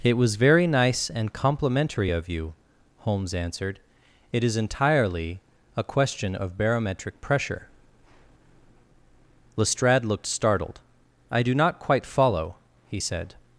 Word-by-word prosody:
"It 120 - +5
was 120 -3 +2
very 150 +10 +7
nice 125 -6 +3
and 110 -3 -4
complimentary 135 -7 0
of 85 0 -3
you," 80 -1 -6 0.5
Holmes 95 -4 -3
answered. 90 +3 -5 0.5
"It 120 0 0
is 115 -2 +1
entirely 105 - 0 0.3
a - - -2
question 110 -8 -1
of 95 -1 -7
barometric 110 -2 -2
pressure." - - -2 1.9
Lestrade 125 +4 +3
looked 105 -3 -3
startled. - - 0 0.5
"I 115 - +3
do 125 +1 +1
not 160 +4 +3
quite 135 -4 +1
follow," 120 - +1 0.3
he - - -8
said. - - -5
115 Hz, 125 wpm, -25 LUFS, 95-130 Hz, 1.9 s, very